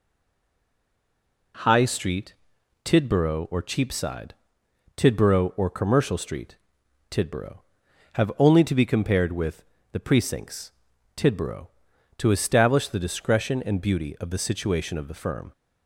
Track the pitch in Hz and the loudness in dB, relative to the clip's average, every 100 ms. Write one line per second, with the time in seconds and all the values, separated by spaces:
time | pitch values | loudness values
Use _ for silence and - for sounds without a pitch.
0 | _ _ _ _ _ _ _ _ _ _ | _ _ _ _ _ _ _ _ _ _
1 | _ _ _ _ _ - 113 113 127 - | _ _ _ _ _ -4 2 4 2 -2
2 | 98 92 - _ _ _ _ _ - 165 | -4 -6 -8 _ _ _ _ _ 2 2
3 | 135 98 80 78 85 90 - - 131 - | 2 0 0 -4 -4 -6 -6 -6 -4 -6
4 | 73 62 - - _ _ _ _ _ - | -8 -10 -16 -20 _ _ _ _ _ 2
5 | 135 104 104 95 92 - 90 - 98 131 | 2 6 4 4 2 -2 -4 -2 0 2
6 | - 90 - 73 57 _ _ _ _ _ | 0 -6 -6 -10 -12 _ _ _ _ _
7 | _ - 80 71 50 - _ _ _ _ | _ -4 -4 -6 -12 -18 _ _ _ _
8 | _ - 104 - 143 165 151 127 120 113 | _ -2 -2 4 6 6 4 2 2 0
9 | 104 95 87 85 80 - _ _ _ 95 | 2 0 0 -2 -4 -6 _ _ _ -10
10 | - 131 - 60 - - - _ _ _ | 2 2 2 -10 -12 -16 -16 _ _ _
11 | _ - 151 92 69 50 87 _ _ _ | _ -2 0 0 -8 -8 -16 _ _ _
12 | _ - 117 101 - 123 117 139 - 101 | _ -2 0 0 2 4 4 2 -2 -6
13 | 87 - - 127 - 131 104 98 101 90 | -6 -6 0 0 0 -6 -2 -2 0 -2
14 | 73 - 87 90 - 104 107 85 - 82 | -4 -10 -8 -6 -4 -4 -2 -2 -2 -8
15 | 71 80 90 62 - _ _ _ | -8 -8 -8 -8 -12 _ _ _